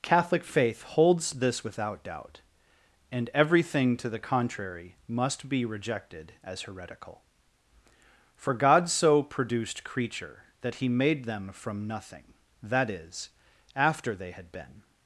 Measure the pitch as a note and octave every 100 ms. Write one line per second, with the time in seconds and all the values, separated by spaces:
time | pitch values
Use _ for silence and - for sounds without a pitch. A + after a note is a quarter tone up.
0 | - F3 F3 F3 - D#3 A#2+ A2 - -
1 | E3 F3 - C3+ B2+ A#2 A2 G#2+ G#2+ G2
2 | F#2+ D#2 - - _ _ _ _ _ _
3 | _ B2 A#2+ C#3+ D#3 E3+ E3 D3 B2+ A#2+
4 | B2 G#2+ - C3 A#2+ - F#2+ F2 F2 -
5 | - A#2 C3 - C3+ C3+ A#2 G#2+ G#2 G#2
6 | _ E2 D#2 - F#2 F#2 - F#2 E2+ -
7 | - - _ _ _ _ _ _ _ _
8 | _ _ _ _ - A#2 C#3 E3 F3 -
9 | E3 D3 C#3+ - A#2+ A#2+ A2 - - -
10 | A#2 - E2 A#1+ _ _ B2 - B2+ B2
11 | C#3+ D#3 A#2 G#2+ F#2+ - A#2 G#2 G#2+ A2
12 | - D2+ - _ _ _ G#2 B2+ A#2+ F#2
13 | E2 - - _ _ _ _ C3+ D3+ D#3
14 | B2 F#2+ F2+ F2 E2 F#2 C2+ F2 _ _